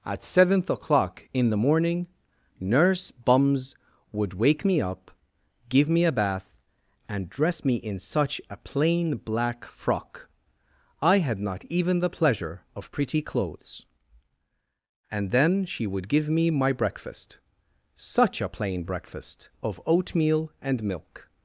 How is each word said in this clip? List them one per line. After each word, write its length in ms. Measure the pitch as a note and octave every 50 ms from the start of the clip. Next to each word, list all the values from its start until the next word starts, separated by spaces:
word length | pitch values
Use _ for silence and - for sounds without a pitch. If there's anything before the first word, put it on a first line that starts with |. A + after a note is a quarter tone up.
| _
"At 180 | G2+ G2+ - -
seventh 460 | - - F3+ F#3 F3+ G3 F#3+ F3+ -
o'clock 580 | C3+ - - - D3+ C3 G2+ F#2 - - - _ -
in 180 | B2+ B2 A2+
the 120 | G#2+ G#2 A2
morning, 440 | C#3 D3+ D#3+ E3+ E3+ E3+ F3 F3 _ _ _ _ _ _ _ _ _ _ _
Nurse 520 | F#2 F#2+ A2 C#3 E3+ F#3 F#3+ F3+ - -
Bums 640 | - - - - B2+ C3 C#3 C#3 C#3 C3 C3 C3 - _ _ _ _ _ _ _
would 220 | - G#2 G#2 F#2 F2
wake 320 | F2 A2 C#3 D#3 - -
me 160 | G3 F#3 D3+
up, 300 | G#2 F#2 F#2+ - _ - - _ _ _ _ _ _ _ _ _ _ -
give 200 | B2+ C3+ D3 D3
me 160 | E3 E3+ F3
a 60 | E3+
bath, 480 | C3+ A2+ G#2 G2 F#2+ F#2+ - - - _ _ _ _ _ _ _ _ _ _
and 220 | - G#2+ G2 F#2+ F2+
dress 340 | - - D3 F3 E3+ - -
me 120 | C#3 B2
in 240 | A2 - G#2+ G2+ F#2+
such 420 | - - - D#3 D3 - - - - _
a 80 | G2+
plain 600 | - _ - - C#3 D3+ E3 E3+ E3+ E3+ D#3+ C3+
black 480 | G#2+ - A2 G#2+ A#2 A#2+ A#2+ A#2+ - -
frock! 640 | - - - - - G#2 F2 - _ - - - _ _ _ _ _ _ _ _ _ _ _ _ _ _ _
I 160 | C#3+ E3 G3 G3+
had 220 | E3 C3+ A2+ F#2+
not 240 | G#2 G#2 F#2+ G2 -
even 340 | - E3+ F3+ E3+ F3 F#3 F3
the 120 | E3+ F3+
pleasure 520 | - - E3 D3 A2+ - F#2+ D#2 E2+ F2+ _ _ _
of 180 | G#2 - -
pretty 300 | - - C#3+ - - D#3
clothes! 640 | D3+ - - C3 G2 E2 - - _ - - - - _ _ _ _ _ - - _ _ _ _ _ _ _ _ _ _ _ _ _ _ _ _ _ _
And 220 | A2 G#2 G2+ F#2+
then 320 | A2+ B2 C#3+ E3+ F#3 G3 F#3+
she 220 | - - - A#2
would 240 | G2+ F#2+ G2 F#2 G#2
give 180 | C#3 D3+ D3+
me 220 | D3 D#3 E3 E3 E3
my 240 | D#3+ C#3 C3 C3+ C3+
breakfast, 640 | A#2+ A#2 G2 - - - - - - - _ - _ _ _ _ _ _ _ _ _ _ _ _
such 480 | - - - - - B3 - - -
a 80 | A2 F2+
plain 340 | - - A2 G2 F#2 F2+ E2+
breakfast 680 | F2+ F#2 F2 - - - D2+ - - - _ - - _ _
of 180 | - A2 F#2+ - -
oatmeal 680 | D#3+ E3 F3+ F#3 - - E3 D#3 D#3 D#3 D#3 D#3+ D#3 _ _
and 240 | - C#3 C3 A#2 G#2+
milk! 460 | G2+ F#2 E2 - _ _ - - _ _ _